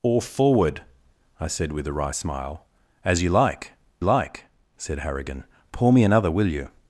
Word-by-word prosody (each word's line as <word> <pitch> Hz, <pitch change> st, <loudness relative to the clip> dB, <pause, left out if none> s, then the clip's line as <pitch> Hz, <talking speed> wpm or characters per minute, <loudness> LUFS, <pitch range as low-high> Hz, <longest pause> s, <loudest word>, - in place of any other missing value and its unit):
"Or 120 Hz, 0 st, +2 dB
forward," 135 Hz, 0 st, +2 dB, 0.6 s
I -, -, -5 dB
said 80 Hz, -, -4 dB
with 75 Hz, -1 st, -7 dB
a 75 Hz, -, -5 dB
wry 70 Hz, -1 st, -4 dB
smile. 70 Hz, +3 st, -7 dB, 0.4 s
"As 90 Hz, -2 st, +2 dB
you 90 Hz, -, +1 dB
like -, -, +1 dB, 0.3 s
like," -, -, 0 dB, 0.3 s
said -, -, -7 dB
Harrigan. 70 Hz, -1 st, -8 dB, 0.3 s
"Pour 120 Hz, 0 st, +3 dB
me 125 Hz, -2 st, +8 dB
another, 100 Hz, -4 st, +4 dB
will 105 Hz, +4 st, +1 dB
you?" 70 Hz, -6 st, -5 dB
85 Hz, 165 wpm, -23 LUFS, 70-110 Hz, 0.6 s, me